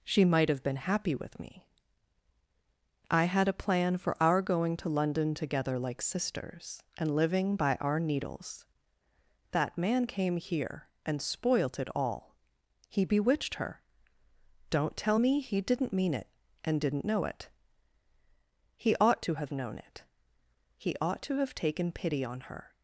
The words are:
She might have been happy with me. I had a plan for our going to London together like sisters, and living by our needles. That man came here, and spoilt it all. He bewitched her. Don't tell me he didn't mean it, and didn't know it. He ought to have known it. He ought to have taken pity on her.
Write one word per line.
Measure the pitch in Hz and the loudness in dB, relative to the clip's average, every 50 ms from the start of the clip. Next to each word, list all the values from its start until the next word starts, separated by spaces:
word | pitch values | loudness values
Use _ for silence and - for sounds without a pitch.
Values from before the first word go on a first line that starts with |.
| _ | _
She | - - 208 190 | 2 4 6 6
might | 180 165 160 160 156 | 6 6 6 4 4
have | 147 131 - | 2 0 0
been | 139 135 | -4 -4
happy | 139 - 180 196 214 208 185 143 | -2 -2 -2 -2 0 0 -2 -2
with | - - - - - | -2 -6 -10 -10 -12
me. | - - - 180 - _ _ _ _ _ _ _ _ _ _ _ _ _ _ _ _ _ _ _ _ _ _ _ _ _ _ _ _ _ | -14 -14 -16 -20 -20 _ _ _ _ _ _ _ _ _ _ _ _ _ _ _ _ _ _ _ _ _ _ _ _ _ _ _ _ _
I | - 165 165 | 2 2 2
had | 175 180 190 190 | 4 2 2 2
a | 196 190 - | 2 0 -2
plan | - - 185 180 180 180 180 | -2 0 2 2 2 2 0
for | 180 - 175 - - | 0 -2 -4 0 2
our | 160 160 175 190 | 4 4 4 4
going | 185 - 180 165 170 165 170 | 2 2 0 2 2 0 -2
to | - - 170 | -2 -2 0
London | 151 147 151 151 143 160 156 156 151 | 2 2 2 2 2 2 0 0 0
together | - 160 135 147 135 131 135 127 | -2 -4 -2 -2 -2 0 -2 -2
like | 127 123 127 120 - | -2 -2 -4 -4 -4
sisters, | - - - 180 - - - - - - - 165 - - - - _ _ _ | -6 -4 -2 -2 -4 -4 -6 -8 -10 -10 -12 -14 -14 -14 -14 -14 _ _ _
and | - 160 156 143 | -4 -2 0 2
living | 151 160 160 180 185 190 196 202 | 2 2 2 2 0 0 0 0
by | 196 151 139 127 | 0 2 0 0
our | - - 143 147 160 | 0 0 0 0 0
needles. | 170 156 147 139 - 69 65 - - - - - - _ _ _ _ _ _ _ _ _ _ _ _ _ _ _ _ _ | 0 0 0 -2 -2 -4 -8 -10 -12 -14 -14 -14 -18 _ _ _ _ _ _ _ _ _ _ _ _ _ _ _ _ _
That | - 175 147 - - | 0 0 0 0 -2
man | 175 170 202 247 254 247 | -2 0 0 2 0 0
came | 226 - 196 190 180 175 | -2 -2 -2 0 0 0
here, | 170 - - 175 151 131 - - 156 - _ _ _ _ | -2 -2 -2 -2 -2 -2 -4 -6 -12 -16 _ _ _ _
and | - 151 143 | -4 -4 -2
spoilt | - - - - - 240 254 214 151 - - | -2 -4 -6 -2 2 2 4 4 2 0 -2
it | - 135 - - | -4 -6 -4 -2
all. | 143 139 120 98 - - - _ _ _ _ _ _ _ _ _ _ _ _ | -2 -2 -2 -2 -6 -12 -18 _ _ _ _ _ _ _ _ _ _ _ _
He | - 202 190 | -2 0 2
bewitched | 151 208 208 202 233 285 302 - - - | 2 2 2 4 2 2 2 0 -8 -6
her. | - - - - - _ _ _ _ _ _ _ _ _ _ _ _ - - - - - - | -6 -6 -6 -8 -12 _ _ _ _ _ _ _ _ _ _ _ _ -20 -20 -20 -20 -6 -2
Don't | - 143 151 - - | 0 0 0 0 -4
tell | - - 220 208 | -2 0 2 2
me | 226 240 254 277 285 | 4 4 4 2 2
he | 262 - 208 196 | 0 -2 -2 -2
didn't | 202 - 247 - 262 - | 2 0 0 0 0 -2
mean | - 185 185 180 | 0 0 0 2
it, | 147 110 - _ _ _ _ _ _ _ - | 0 -2 -4 _ _ _ _ _ _ _ -2
and | 160 156 151 | -2 0 0
didn't | 151 139 143 139 - | 0 0 -2 -2 -2
know | 208 220 202 - | -2 -2 0 -2
it. | - - _ - - _ _ _ _ _ _ _ _ _ _ _ _ _ _ _ _ _ _ _ _ _ _ _ _ _ | -4 -6 _ -16 -20 _ _ _ _ _ _ _ _ _ _ _ _ _ _ _ _ _ _ _ _ _ _ _ _ _
He | _ - 226 202 - | _ 0 2 4 6
ought | 208 226 - - | 6 4 4 2
to | - - 160 | 0 -4 -4
have | 143 151 - | -4 -4 -6
known | 143 135 127 113 - | -4 -6 -4 -6 -8
it. | - - - _ - - _ _ _ _ _ _ _ _ _ _ _ _ _ _ | -10 -14 -16 _ -20 -20 _ _ _ _ _ _ _ _ _ _ _ _ _ _
He | _ - 185 - - | _ -4 -4 -2 0
ought | 156 170 185 - - | -2 -2 -2 -4 -4
to | - 269 | -4 0
have | 277 277 262 - | 0 -2 -2 -2
taken | - - 156 156 - 175 175 | -2 -2 -2 0 0 -2 -2
pity | - - - 170 151 135 131 | -2 -4 -4 -2 -2 -2 -2
on | 120 123 127 | -4 -6 -10
her. | - - - - - - _ _ | -10 -12 -14 -14 -14 -18 _ _